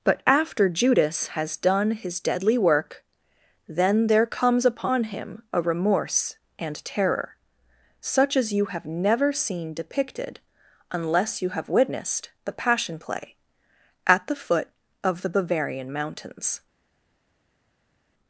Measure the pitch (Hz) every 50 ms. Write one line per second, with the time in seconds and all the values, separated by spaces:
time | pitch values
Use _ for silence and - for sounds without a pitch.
0 | _ - - - _ - 269 294 320 - - - 202 185 165 - 240 262 254 -
1 | 156 151 165 - - - - 160 156 156 - - - 180 190 196 208 220 226 214
2 | - 180 175 - _ 170 127 180 185 208 247 247 208 170 151 147 156 _ - -
3 | _ _ _ _ _ _ _ _ _ _ _ _ _ - 151 165 180 190 208 220
4 | 226 220 220 214 233 233 - - - 247 240 247 233 247 - - - - 262 254
5 | 226 220 214 - - - - - _ _ - 175 165 170 165 170 185 208 208 160
6 | 143 151 - - - - - _ _ _ _ - 170 156 151 - _ - - 214
7 | 196 180 135 - - - - _ _ _ _ _ _ _ _ _ _ _ _ _
8 | - - - 262 269 269 - 269 233 208 202 202 202 202 - 170 - 151 160 170
9 | 185 202 226 247 277 285 277 - - - 180 175 165 160 156 165 - _ - 277
10 | 269 269 - - - - - - _ _ _ _ _ _ _ _ _ _ - 170
11 | 165 160 160 175 214 220 - - 190 180 180 160 160 - 160 214 262 170 139 101
12 | - - - - - - _ _ _ - - - - 247 240 226 - - 165 156
13 | - - - - - - _ _ _ _ _ _ _ _ _ _ _ _ _ _
14 | _ - 185 196 - - 294 - - - 175 160 - _ _ _ _ _ _ _
15 | - 190 175 175 - 180 180 202 185 165 180 160 147 139 131 131 131 131 139 147
16 | 151 156 - - - - - - - - - - _ _ _ _ _ _ _ _
17 | _ _ _ _ _ _ _ _ _ _ _ _ _ _ _ _ _ _ _ _
18 | _ _ _ _ _